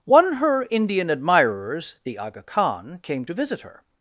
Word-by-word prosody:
One 325 +7 +7
her 270 -3 +1
Indian 200 -7 0
admirers, 150 - +1
the 125 -4 -8
Aga 105 +1 -11
Khan, 180 -3 -3
came 140 -6 -5
to 170 - -9
visit 285 +1 -2
her. - - -21
180 Hz, 165 wpm, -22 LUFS, -, -, One